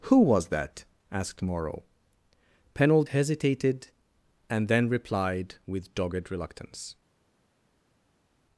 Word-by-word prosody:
"Who 265 - +7
was 105 - +6
that?" - - -5 0.3
asked 95 0 -6
Morrow. 85 -4 -4 0.9
Pennold 150 +1 +5
hesitated 140 -3 0 0.6
and 110 -1 -1
then 120 +1 +5
replied 95 -6 -2
with 95 0 -8
dogged 90 -2 -4
reluctance. 85 -4 -10
105 Hz, 90 wpm, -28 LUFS, 95-140 Hz, 0.9 s, Who